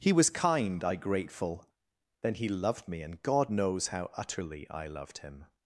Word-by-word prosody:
He 195 - +6
was 165 -4 +8
kind, 110 - +2
I 90 0 +2
grateful; 90 -3 -3 0.6
then 115 -1 0
he 115 -1 -2
loved 100 +3 -1
me, 80 -2 -6
and 85 +2 -11
God 140 0 +3
knows 95 -3 +2
how 90 -1 -5
utterly 80 -6 -6
I 80 +1 -7
loved 75 -2 -10
him! 70 +1 -15
90 Hz, 180 wpm, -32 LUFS, 80-110 Hz, 0.6 s, was